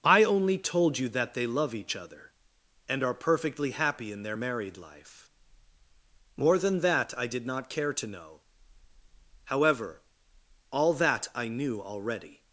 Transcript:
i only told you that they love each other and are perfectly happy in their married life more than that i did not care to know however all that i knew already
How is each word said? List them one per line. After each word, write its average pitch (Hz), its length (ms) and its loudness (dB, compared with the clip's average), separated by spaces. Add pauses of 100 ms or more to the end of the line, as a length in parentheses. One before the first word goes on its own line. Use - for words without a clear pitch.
i 190 200 8
only 196 340 4
told 175 400 2
you 127 120 -2
that 120 240 -2
they 123 120 -2
love 120 300 -2
each 101 200 -6
other 85 360 -14 (580)
and 131 140 0
are 127 100 0
perfectly 147 580 0
happy 131 400 -2
in 101 120 -8
their 107 140 -4
married 110 420 -4
life 76 520 -20 (1080)
more 160 200 4
than 190 220 0
that 156 380 2
i 123 100 -2
did 120 180 -4
not 131 240 -6
care 147 240 -2
to - 140 -6
know 82 340 -16 (1040)
however 135 560 0 (680)
all 151 220 2
that 143 420 2
i 120 140 -4
knew 120 320 -4
already 98 640 -8 (100)